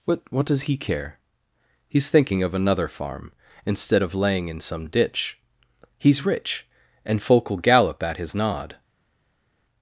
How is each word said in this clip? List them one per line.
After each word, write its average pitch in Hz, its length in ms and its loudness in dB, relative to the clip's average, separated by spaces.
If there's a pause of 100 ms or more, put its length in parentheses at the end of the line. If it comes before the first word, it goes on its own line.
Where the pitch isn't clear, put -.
What - 160 -2 (100)
what 139 160 -2
does 139 160 0
he 139 140 -2
care? 73 420 -6 (680)
He's 143 220 0
thinking 131 340 4
of 90 120 -2
another 92 320 2
farm, 71 440 -10 (320)
Instead 101 380 0
of 90 140 -2
laying 95 340 -2
in 80 120 -10
some 80 280 -8
ditch - 500 -2 (600)
He's 143 260 4
rich! - 420 -4 (380)
And 110 180 -2
folk'll 113 380 2
gallop 117 420 4
at 82 140 -4
his 85 180 -8
nod. 107 420 -4 (1080)